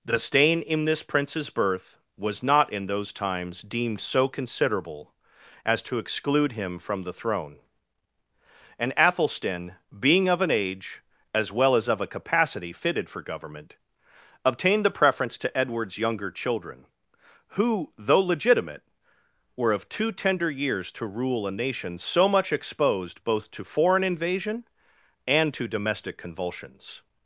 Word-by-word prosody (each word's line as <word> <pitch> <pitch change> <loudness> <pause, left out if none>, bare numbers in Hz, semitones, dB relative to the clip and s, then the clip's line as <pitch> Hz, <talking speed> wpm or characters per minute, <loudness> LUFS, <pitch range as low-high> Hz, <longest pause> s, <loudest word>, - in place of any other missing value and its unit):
The - - +2
stain 145 +8 +5
in 155 -1 -1
this 155 0 +1
prince's 145 +1 -1
birth 95 -1 -2 0.2
was 105 0 -4
not, 145 +1 +4
in 100 -2 -4
those 100 +1 -4
times, 90 -3 -4
deemed 115 0 -4
so 130 0 +2
considerable 120 - -3 0.5
as - - +1
to - - -3
exclude 145 -1 0
him 95 -5 -6
from 100 0 -5
the 90 0 -7
throne; 95 -11 -4 1.2
and - - -2
Athelstan, 90 0 +2 0.2
being 175 - +6
of 180 0 +3
an 190 - +3
age, 95 -1 -2 0.3
as 110 -3 +1
well 130 +4 +4
as 110 - +1
of - - +1
a - - -2
capacity, 85 -1 0
fitted - - -2
for - - -9
government, 75 0 -11 0.7
obtained 185 +12 +3
the 200 - +2
preference 130 -4 +3
to - - -4
Edward's 115 -7 -2
younger 110 -4 -2
children, 65 -5 -5 0.6
who, 205 -6 -1
though 110 - +4
legitimate, 185 +7 +2 0.7
were - - +2
of - - -2
too 220 +1 -2
tender 185 -5 0
years 135 - -3
to 115 - -6
rule 120 +1 -3
a 100 - -3
nation 105 -5 -4
so 175 - +4
much 195 -1 +2
exposed 95 - -1
both 110 -1 -2
to - - -10
foreign 185 +5 +3
invasion 190 +6 -2 0.6
and 150 +2 +4
to 120 - -4
domestic 105 -1 -3
convulsions. 90 +1 -9
120 Hz, 145 wpm, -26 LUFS, 100-155 Hz, 1.2 s, being